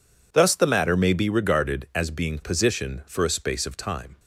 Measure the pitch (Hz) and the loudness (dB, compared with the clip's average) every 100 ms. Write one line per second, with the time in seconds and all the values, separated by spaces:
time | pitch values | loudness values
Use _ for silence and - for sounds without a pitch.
0 | _ _ _ 147 180 - 160 110 80 90 | _ _ _ 4 4 4 2 2 2 4
1 | 92 90 104 110 98 78 69 69 - 85 | 4 2 2 0 2 0 0 -4 -6 -6
2 | 82 78 80 78 - 87 113 - 67 65 | -4 -4 -4 -6 -6 0 0 0 -8 -10
3 | - - 80 - 73 65 - - - 73 | -10 -2 -2 -2 -4 -6 -8 -8 -8 -8
4 | 64 65 | -10 -20